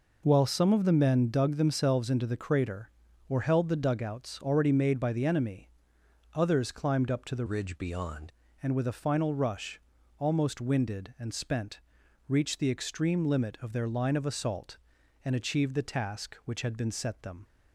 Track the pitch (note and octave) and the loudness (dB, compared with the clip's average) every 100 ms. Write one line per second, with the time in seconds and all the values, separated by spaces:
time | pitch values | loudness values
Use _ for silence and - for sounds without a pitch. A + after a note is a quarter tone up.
0 | _ _ D3 C#3+ C3+ - F3+ G#3+ F#3+ D#3+ | _ _ 4 4 4 2 4 4 4 6
1 | C#3 B2+ A#2+ C3+ C#3 D3 D#3 - C#3 C3 | 6 6 4 2 0 2 0 2 2 2
2 | A2+ B2+ A#2 A#2+ - D3 A#2 G2 A2+ _ | 2 -2 -2 -6 0 0 0 -4 -12 _
3 | _ _ - C3+ C#3 D#3+ E3 D#3+ C#3 A#2 | _ _ -4 -2 2 2 2 0 0 -2
4 | A2 A2+ - - C#3 D3 D3+ C#3 C3+ C3+ | -4 -8 -12 -8 0 2 4 4 4 2
5 | B2 A#2 C#3+ E3+ A#2 F#2+ - _ _ _ | 0 0 0 0 -2 -6 -18 _ _ _
6 | _ _ _ D#3 E3+ D3+ A#2+ - D3 C3+ | _ _ _ -2 2 2 0 -4 0 2
7 | B2 B2 - A#2+ A#2+ G#2 G2 E2+ F2+ F2 | 0 -2 -4 -6 -4 -4 -4 -6 -6 -4
8 | F2 D2+ D2+ _ _ _ C3+ C3 B2 - | -6 -8 -14 _ _ _ -2 0 -2 -2
9 | D3+ D3+ D#3 C#3 B2+ G2 - - _ _ | 0 0 0 0 -2 -2 -12 -16 _ _
10 | _ _ C#3+ D#3+ D3 - A#2+ C#3 A2+ G2 | _ _ 0 2 0 -2 0 0 0 -4
11 | G2 - A2+ - - C3 G#2 - _ _ | -10 -10 -8 -8 -4 -4 -4 -12 _ _
12 | _ _ - C#3 D3 - C#3 A#2+ - - | _ _ -2 0 0 -2 -2 -2 -8 -2
13 | D#3+ F3 D#3 C#3+ A2 - A#2 A#2+ A#2 A#2+ | 0 2 2 2 0 -4 -6 -4 -2 0
14 | B2+ D3 C#3 - B2 F#2 - - _ _ | 0 0 -2 -4 -4 -4 -10 -20 _ _
15 | _ _ B2+ B2+ - D3 C#3 C3+ B2 C3+ | _ _ -4 -2 0 0 0 -2 -4 -4
16 | G#2 G#2+ - - - A#2 B2 A2+ A2+ - | -4 -8 -14 -14 -10 -6 -6 -2 -4 -2
17 | B2 - F#2+ F2+ G2+ _ _ | -6 -8 -12 -14 -18 _ _